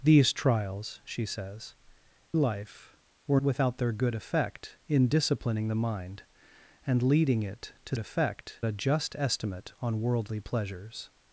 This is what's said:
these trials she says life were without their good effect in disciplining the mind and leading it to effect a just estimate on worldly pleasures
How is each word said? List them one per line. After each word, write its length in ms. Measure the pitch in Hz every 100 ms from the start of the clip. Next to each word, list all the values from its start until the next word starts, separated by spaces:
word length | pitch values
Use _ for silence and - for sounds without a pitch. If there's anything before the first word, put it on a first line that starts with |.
these 300 | 147 151 131
trials 640 | - 139 113 101 98 107 -
she 200 | - -
says 500 | 110 - 98 107 - _ - - _ _ _
life 640 | 160 131 104 104 - - _ _ _ -
were 140 | 139
without 380 | 139 131 131 -
their 140 | 120
good 220 | 107 123
effect 600 | 113 - 165 104 - - - -
in 200 | 147 127
disciplining 600 | 151 - 135 123 110 110
the 80 | 110
mind 460 | 113 101 90 98 - _ - - - _ -
and 160 | 123
leading 400 | 127 151 147 113
it 320 | 104 104 - - -
to 100 | 117
effect 600 | 107 - 131 - - - 113
a 60 |
just 440 | 104 131 151 - -
estimate 560 | 139 - 110 90 - -
on 200 | 120 110
worldly 380 | 117 120 104 107
pleasures 720 | - 120 101 92 107 - - _ _